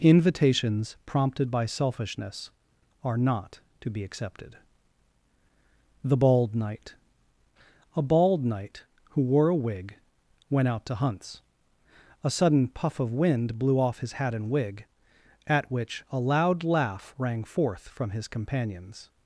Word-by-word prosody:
Invitations 140 -10 +5
prompted 135 -2 0
by 120 -2 0
selfishness 120 -3 -4 0.5
are 120 -3 -1
not 125 -5 -1 0.2
to 125 - -5
be 105 -1 -6
accepted. 95 - -11 1.5
The 140 +1 +3
Bald 125 -4 +5
Knight. 110 -1 -5 1.0
A 160 - +1
Bald 165 +2 +5
Knight, 105 -4 -5 0.3
who 145 - +1
wore 140 +4 +5
a 175 - +3
wig, 105 - -4 0.6
went 135 -2 +3
out 115 -3 -3
to 130 - -4
hunts. 125 -9 -4 0.8
A 145 - +1
sudden 150 -6 +5
puff 145 +5 -5
of 120 -4 -1
wind 120 -7 +1
blew 130 0 +3
off 125 -3 +1
his 120 -4 -7
hat 135 -3 -2
and 110 -1 -5
wig, 110 -7 -2 0.6
at 145 -2 +2
which 120 -3 -5
a 135 - -4
loud 160 +7 +2
laugh 150 - 0
rang 120 -3 -2
forth - - -2
from - - -6
his 110 +2 -6
companions. 110 -4 -6
125 Hz, 135 wpm, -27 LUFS, 110-140 Hz, 1.5 s, Invitations